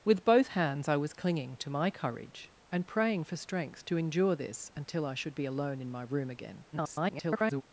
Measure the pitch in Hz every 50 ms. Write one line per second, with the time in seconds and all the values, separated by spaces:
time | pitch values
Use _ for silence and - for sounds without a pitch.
0 | _ 214 220 185 - 226 226 247 269 - - 190 170 143 139 143 139 - 147 143
1 | 147 151 - - - 180 170 156 127 127 131 - - 143 139 143 160 196 - -
2 | - 127 117 110 110 113 - - - - - - - - 180 180 175 - - 220
3 | 220 226 214 180 156 - 180 - - - 190 180 156 101 - - - - 175 165
4 | 165 160 147 175 190 196 175 139 123 104 110 - - - - 147 143 - - 170
5 | 151 139 135 - - 156 135 - 139 131 131 139 143 143 139 131 127 127 123 123
6 | 123 117 135 143 135 127 123 117 117 107 98 101 - - - 160 156 143 - 151
7 | 160 196 180 147 - 165 147 - - - 139 135 - -